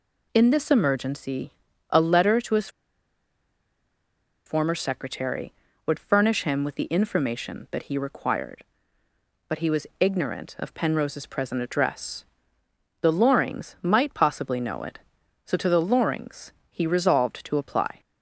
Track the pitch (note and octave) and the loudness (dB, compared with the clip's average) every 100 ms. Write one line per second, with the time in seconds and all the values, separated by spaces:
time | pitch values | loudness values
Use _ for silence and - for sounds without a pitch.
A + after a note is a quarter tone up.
0 | _ _ _ A3+ A#3+ D4 - B3+ D3 C3+ | _ _ _ 4 4 4 2 2 4 0
1 | C3+ C#3+ - C3 D3 _ _ _ _ D#3+ | -4 -6 -6 -8 -8 _ _ _ _ 2
2 | E3 F3 F#3+ A#3 - G#3+ - _ _ _ | 4 4 4 0 0 -2 -2 _ _ _
3 | _ _ _ _ _ _ _ _ _ _ | _ _ _ _ _ _ _ _ _ _
4 | _ _ _ _ _ D#3 D#3 E3 - C3 | _ _ _ _ _ -2 0 -2 -4 -6
5 | C3 - C3 - - _ _ _ - D#3+ | -8 -6 -4 -4 -8 _ _ _ -4 -4
6 | _ G3+ G#3+ A3 D#3 C#3 C#3+ - - E3+ | _ 4 4 2 0 0 -2 -4 -2 0
7 | G#3 F3 C3 A#2 - F2 - C#3+ - C#3 | 0 -2 -2 -4 -8 -12 -8 -8 -4 -6
8 | C#3 - B2+ G2+ B1+ - _ _ _ _ | -6 -6 -4 -4 -4 -14 _ _ _ _
9 | _ _ _ _ _ D#3 D#3+ D3+ - _ | _ _ _ _ _ -4 -2 -2 -6 _
10 | G3 F#3+ C3+ E2+ - - - - D#3+ D#3 | 0 2 -4 -6 -10 -10 -10 -4 0 0
11 | C#3+ D3 - - C3 B2+ B2 D3 C3+ - | 0 -4 -10 -6 -4 -4 -4 0 -2 -2
12 | - - _ _ _ _ _ _ _ _ | -14 -14 _ _ _ _ _ _ _ _
13 | D#3+ E3 A#3+ A#3+ A#2 - - - F3 G#3+ | 2 4 4 4 2 -6 -12 -6 0 2
14 | C#4+ - D3+ - C#3 B2 A#2+ B1+ A1 - | 0 2 2 2 -6 -4 -4 -6 -8 -12
15 | _ _ _ _ - F3 F#3 E3+ F3 B3 | _ _ _ _ -4 -2 2 2 4 2
16 | F3+ - - - - _ _ - E3 F3+ | 2 -2 -10 -16 -20 _ _ -4 0 2
17 | F3+ C#3+ B2 - - D3 - A#2 - - | 4 4 2 -4 -4 -4 0 -2 -2 -6
18 | _ _ | _ _